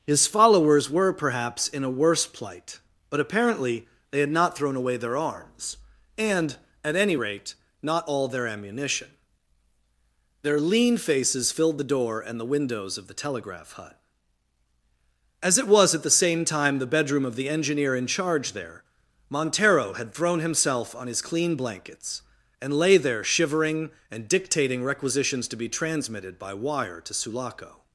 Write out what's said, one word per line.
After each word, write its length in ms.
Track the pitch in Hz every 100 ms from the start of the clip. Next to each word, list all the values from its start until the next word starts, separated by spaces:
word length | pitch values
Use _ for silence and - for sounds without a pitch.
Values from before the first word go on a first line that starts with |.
His 200 | - 143
followers 640 | - 214 226 202 151 147 131
were 240 | 160 190
perhaps 540 | - 147 120 120 - -
in 160 | 143
a 60 | 135
worse 360 | 131 160 160
plight, 540 | - - 104 90 - - _ _ _
but 100 | 147
apparently 680 | 143 208 240 180 127 117 - _ _
they 100 | 143
had 120 | 143
not 260 | 160 175 -
thrown 180 | 143
away 220 | 135 123 123
their 200 | 117 131
arms, 600 | 156 98 - - - - - _ _ -
and, 380 | 220 185 156 - _ _
at 120 | 151
any 200 | 170 208
rate, 420 | 151 107 101 - - _ _
not 220 | 143 165
all 240 | 160 139 135
their 180 | 127 120
ammunition. 640 | 104 101 113 143 - - _ _ _ _ _ _ _ _ _ _ _ _ _
Their 180 | 147 147
lean 360 | 160 226 240 240
faces 540 | - 139 123 131 120
filled 300 | - 160 147
the 60 |
door 360 | 135 139 117 110
and 180 | 107 117
the 60 |
windows 540 | 117 143 139 110 95 98
of 100 | 92
the 60 |
telegraph 580 | - 147 127 101 87 78
hut. 260 | - 90 _ _ _ _ _ _ _ _ _ _ _ _ _ _ _
As 160 | 180 185
it 100 | 196
was 260 | 208 185
at 80 | 160
the 80 | 147
same 340 | - 180 165
time 340 | 160 156 143 139
the 80 | 127
bedroom 380 | 156 151 143
of 120 | 131 117
the 120 | 135
engineer 480 | 156 147 147 139 127
in 100 | 123
charge 460 | - 185 160 127
there, 300 | 104 82 85 _ _ _ _ _
Montero 640 | 147 160 156 214 170 104
had 180 | 107 117
thrown 280 | 120 170 170
himself 540 | 165 151 151 127 110
on 140 | - 123
his 140 | 117
clean 340 | - 170 170 151
blankets 680 | 123 95 - - - - _ _ _ _
and 140 | 135
lay 220 | 143 175 190
there 280 | 135 113
shivering 680 | 101 - 160 156 156 156 156 _ _
and 180 | 113 110
dictating 560 | 185 185 160 135 127
requisitions 640 | 127 139 135 139 135 131 117
to 80 | 113
be 120 | 117
transmitted 680 | - 160 156 117 107 95 90
by 140 | 95
wire 460 | 98 131 143 107 85
to 140 | -
Sulaco. 600 | - 120 117 123 - - - _